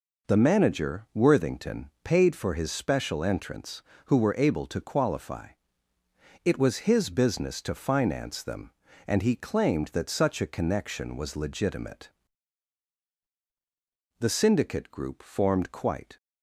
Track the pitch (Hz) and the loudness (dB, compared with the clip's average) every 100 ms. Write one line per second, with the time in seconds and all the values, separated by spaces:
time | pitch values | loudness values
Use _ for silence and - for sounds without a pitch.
0 | _ _ - 110 127 208 170 - 73 87 | _ _ 2 4 6 6 4 2 -4 -4
1 | - 107 127 143 76 64 - 57 69 _ | -8 2 4 6 2 -6 -8 -10 -12 _
2 | - 170 180 - 101 82 78 - - 135 | 0 4 4 2 -4 -2 -4 -4 -2 -2
3 | - 78 90 92 - 53 - - _ - | -2 -2 0 -2 -4 -12 -12 -16 _ -20
4 | - 139 110 104 147 85 69 98 - 147 | 0 2 2 2 0 0 -6 -8 -4 -2
5 | 120 71 - 60 52 _ _ _ _ _ | 0 -4 -8 -12 -12 _ _ _ _ _
6 | _ _ - - 175 165 131 - - 233 | _ _ -20 -4 -2 2 2 2 2 2
7 | 160 87 123 - 67 - - 85 - 139 | 2 2 2 2 -6 -6 -8 -6 0 2
8 | 113 65 58 - - 52 - _ _ - | 2 -2 -8 -10 -10 -10 -14 _ _ -20
9 | - 101 107 120 - 220 196 82 76 85 | -2 0 2 -2 -2 0 2 0 -2 -4
10 | 76 - 151 - 101 - 85 101 - - | -4 -2 -2 -2 -6 -2 0 0 -4 -10
11 | 62 62 76 76 76 69 98 62 57 - | -8 -8 -8 -6 -6 -2 -4 -4 -12 -14
12 | - _ _ _ _ _ _ _ _ _ | -20 _ _ _ _ _ _ _ _ _
13 | _ _ _ _ _ _ _ _ _ _ | _ _ _ _ _ _ _ _ _ _
14 | _ _ 117 - 214 190 113 78 - - | _ _ -2 2 4 4 2 -4 -6 -8
15 | 67 - - - 98 95 - - 117 71 | -8 -8 -10 0 2 4 0 -4 -4 -4
16 | - - _ _ | -12 -20 _ _